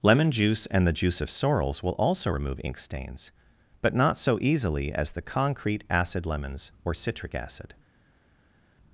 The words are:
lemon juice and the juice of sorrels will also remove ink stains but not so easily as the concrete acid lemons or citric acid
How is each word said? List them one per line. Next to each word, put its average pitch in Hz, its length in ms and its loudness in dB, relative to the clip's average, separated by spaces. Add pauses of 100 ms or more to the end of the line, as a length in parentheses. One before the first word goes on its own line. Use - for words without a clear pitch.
lemon 139 280 6
juice 110 360 2
and 90 200 4
the 85 60 4
juice 87 280 0
of 71 80 -2
sorrels 104 540 0
will 90 80 0
also 123 400 0
remove 69 340 -2
ink 65 160 -6
stains 67 540 -8 (500)
but - 140 2
not 147 200 4
so 120 240 2
easily 87 520 0
as - 200 -2
the - 100 -6
concrete 131 680 -2
acid 87 340 0
lemons 71 460 -6 (140)
or 85 100 -2
citric - 400 -6
acid - 400 -8 (1200)